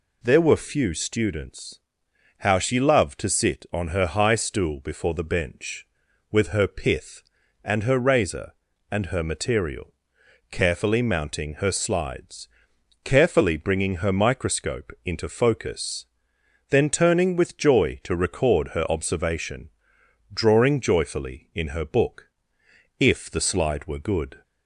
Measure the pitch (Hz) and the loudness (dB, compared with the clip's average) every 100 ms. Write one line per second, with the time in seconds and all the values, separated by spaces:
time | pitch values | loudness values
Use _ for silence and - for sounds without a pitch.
0 | _ _ 117 147 165 110 - 147 113 78 | _ _ 4 4 6 2 2 -2 -2 -4
1 | - 117 107 80 69 - - - _ _ | -6 -4 -4 -4 -12 -16 -20 -20 _ _
2 | _ _ _ _ 104 95 - 123 139 147 | _ _ _ _ 2 2 2 0 4 4
3 | 82 - 98 - 104 67 - 85 85 95 | 2 -2 -4 0 0 -2 -8 -6 -2 -2
4 | 90 104 104 113 - 110 82 71 78 - | 0 2 2 2 -2 -2 -2 -4 -10 -4
5 | 87 82 80 90 67 - - - _ _ | -4 -4 -2 -4 -4 -12 -14 -14 _ _
6 | _ _ _ 107 104 107 95 - - 85 | _ _ _ 0 0 0 0 0 -2 -2
7 | - - _ _ _ _ - 107 107 131 | -4 -20 _ _ _ _ -6 -4 0 0
8 | 123 131 90 64 - _ _ _ _ 104 | 2 2 0 -6 -14 _ _ _ _ -6
9 | 87 92 80 78 - 113 82 62 - _ | -4 -4 -4 -6 -2 -2 -2 -8 -14 _
10 | _ _ _ _ _ - 90 85 104 113 | _ _ _ _ _ 0 0 2 0 0
11 | 120 85 76 - 76 78 101 - - 95 | 0 -2 -4 -8 -8 -4 -4 -4 -4 -4
12 | 69 64 _ - - _ _ _ _ _ | -4 -10 _ -20 -20 _ _ _ _ _
13 | - 131 170 - 98 76 - 95 95 87 | 2 4 6 4 2 0 0 0 0 0
14 | 101 95 110 131 95 - - 64 - - | 0 2 2 2 -4 -4 -6 -10 -14 -10
15 | - 80 78 - 120 110 - - - - | -8 -6 -8 0 0 0 -6 -10 -10 -12
16 | - _ _ _ _ _ _ 139 147 - | -14 _ _ _ _ _ _ 2 2 2
17 | 170 170 185 175 170 - 147 123 78 62 | 4 4 2 2 -2 2 4 4 2 -4
18 | - 87 87 - 127 90 71 85 - 80 | -4 -2 -2 0 2 2 0 -4 -2 -2
19 | - 85 82 82 - 65 65 _ _ _ | -2 -2 -2 -4 -8 -12 -16 _ _ _
20 | _ _ _ 101 113 110 127 147 - 85 | _ _ _ 0 4 6 4 2 2 2
21 | 76 - 65 65 _ 85 78 80 78 120 | 2 -6 -8 -12 _ -8 -6 -6 -2 0
22 | 90 - _ _ _ _ _ _ _ _ | 0 -4 _ _ _ _ _ _ _ _
23 | 131 - - 80 - 95 78 73 - 73 | 2 2 -2 -4 -2 0 0 -2 -6 -8
24 | 90 92 67 - _ _ | -2 -2 -4 -12 _ _